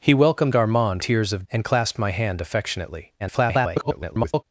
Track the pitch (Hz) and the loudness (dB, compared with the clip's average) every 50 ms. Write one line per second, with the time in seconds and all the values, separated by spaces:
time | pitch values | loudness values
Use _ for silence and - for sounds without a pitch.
0 | - - 143 135 147 160 156 - 156 135 120 120 113 107 113 120 117 104 92 92 | 4 4 6 6 6 4 4 2 0 2 4 2 2 4 2 2 2 2 -2 -4
1 | - - 120 110 110 95 104 95 92 _ - 113 107 - 135 120 117 - - - | -2 0 0 0 0 0 -4 -6 -6 _ -4 -4 0 0 0 0 0 -2 -4 -2
2 | 110 101 92 95 113 104 92 85 87 - - 110 - - - 95 85 - 85 82 | -2 -2 -2 -2 -2 -2 -2 -4 -6 -4 -4 -4 -4 -4 -8 -8 -8 -10 -10 -14
3 | - _ _ _ 104 95 - - 123 117 101 131 123 85 82 - - - - - | -14 _ _ _ -10 -4 0 0 0 2 2 0 0 0 -2 -2 -4 -4 -6 -6
4 | - - - 107 - - - 156 _ _ | -8 -6 -2 -2 -2 0 -2 -4 _ _